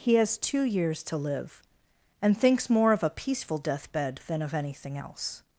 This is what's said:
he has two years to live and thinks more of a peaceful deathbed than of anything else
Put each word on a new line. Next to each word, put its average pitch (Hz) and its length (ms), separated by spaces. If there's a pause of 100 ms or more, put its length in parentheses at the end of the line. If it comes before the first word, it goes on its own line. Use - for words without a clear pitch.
he 233 120
has 226 240
two 277 240
years 175 400
to - 120
live 143 460 (600)
and 208 120
thinks 254 360
more 220 200
of 214 120
a 156 80
peaceful - 480
deathbed 143 680
than 160 160
of 147 100
anything 143 460
else - 460 (160)